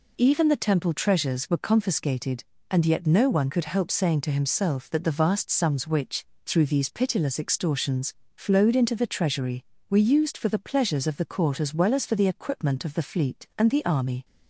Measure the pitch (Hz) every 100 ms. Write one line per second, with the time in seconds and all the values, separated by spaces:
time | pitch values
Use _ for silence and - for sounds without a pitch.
0 | _ - 247 285 311 294 - 185 180 156
1 | - 185 139 127 - 170 - 220 202 -
2 | 147 127 135 127 - - _ 180 160 160
3 | 165 175 269 175 135 175 - 196 180 -
4 | 180 156 147 139 139 - 185 135 - 156
5 | 165 147 160 202 - - 160 139 156 156
6 | 131 - - - - 170 143 143 135 -
7 | 262 190 147 - - - 170 139 - 131
8 | 131 - - _ - 190 214 247 240 220
9 | 240 - 156 139 127 127 _ - _ 202
10 | 214 294 311 - 208 196 - 277 247 143
11 | 147 147 165 - 156 135 147 156 190 269
12 | - 208 190 - - - 147 135 151 147
13 | - 180 135 - - - 220 285 - 147
14 | 127 127 - _